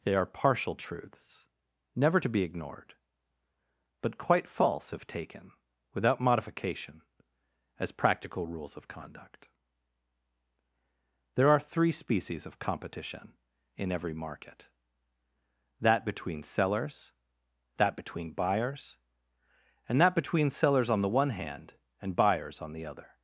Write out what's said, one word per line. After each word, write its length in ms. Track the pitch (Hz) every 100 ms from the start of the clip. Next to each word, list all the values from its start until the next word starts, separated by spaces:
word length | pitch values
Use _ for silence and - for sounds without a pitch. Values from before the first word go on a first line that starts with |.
They 120 | -
are 100 | 98
partial 500 | 90 - 139 123 -
truths, 680 | - - 85 - - - - _ _ _ _ _
never 240 | 123 147 175
to 100 | 127
be 120 | 113
ignored, 520 | 87 85 71 - - - _ _ _ _ _ _ _ _ _ _
but 160 | 113 -
quite 320 | - 175 -
false 460 | - 139 73 -
if 120 | 80 -
taken, 460 | 85 78 - 92 _ _ _ _
without 300 | 120 113 131
modification, 800 | 127 117 - - 95 80 - 78 _ _ _ _ _ _ _ _
as 140 | 92
practical 540 | - 117 92 92 92 82
rules 320 | 82 73 -
of 100 | -
conduct. 600 | - 76 76 - - - _ _ _ _ _ _ _ _ _ _ _ _ _ _ _ _ _ _
There 160 | - 139
are 100 | 147
three 320 | - 165 165
species 540 | 156 - 104 - 82 -
of 140 | -
competition 760 | - 82 - - - - - _ _ _ _ -
in 160 | 95
every 220 | 90 85
market: 560 | 80 80 76 - - - _ _ _ _ _ _ _ _ _ _ _
that 240 | 113 110 110
between 380 | - 98 78
sellers, 680 | 76 - 95 104 143 - - _ _ _ _ _ _ -
that 220 | 101 -
between 340 | - 90 82
buyers, 640 | 82 90 101 123 139 - - _ _ _ _ _ _ _ _ -
and 140 | 127
that 160 | 180 180
between 340 | - 165 147
sellers 400 | - 147 139 117
on 120 | 107
the 120 | 98
one 180 | 120 143
hand 420 | 98 78 71 80 _ _ _
and 160 | 98 92
buyers 460 | 107 85 76 -
on 100 | 78
the 140 | 78 78
other. 300 | 71 - _